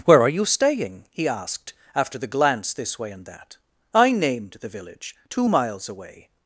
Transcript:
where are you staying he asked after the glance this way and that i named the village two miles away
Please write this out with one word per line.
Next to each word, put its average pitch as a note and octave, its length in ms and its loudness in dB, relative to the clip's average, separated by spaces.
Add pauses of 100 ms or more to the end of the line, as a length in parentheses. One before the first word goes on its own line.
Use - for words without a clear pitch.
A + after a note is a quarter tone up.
where D3+ 160 10
are A#2+ 80 4
you F3+ 160 -2
staying G3+ 680 -2
he D#3+ 160 -4
asked G#2 460 -8 (200)
after C3+ 240 -2
the B2 100 -6
glance C3 460 0
this - 240 -8
way A2 140 -8
and F#2+ 140 -16
that - 320 -20 (360)
i B3 180 6
named D3 500 -2
the A2+ 80 -10
village F2+ 460 -14 (140)
two B3 200 0
miles A#2+ 420 0
away F#2+ 400 -14 (160)